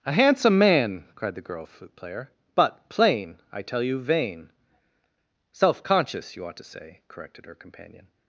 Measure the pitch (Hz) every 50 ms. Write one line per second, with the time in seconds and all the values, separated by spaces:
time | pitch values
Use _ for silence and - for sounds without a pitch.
0 | _ 139 147 185 262 277 277 277 - 233 196 196 202 208 180 143 120 107 95 87
1 | 78 _ _ - 110 98 92 92 85 - 90 82 80 - - - 92 - _ -
2 | 92 87 90 107 131 _ _ _ _ _ _ - 160 113 - _ _ _ - -
3 | 226 214 135 107 95 82 82 _ _ _ - 101 98 - 127 120 120 127 131 131
4 | 123 123 160 - 131 104 87 82 80 80 _ _ _ _ _ _ _ _ _ _
5 | _ _ _ _ _ _ _ _ _ _ _ - 196 180 135 - - - 196 185
6 | - - - 90 - - - - 90 85 85 - - - - 82 80 80 85 _
7 | _ _ - 90 80 - _ - - 82 82 _ - 87 - - 87 87 85 90
8 | 92 _ _ _ _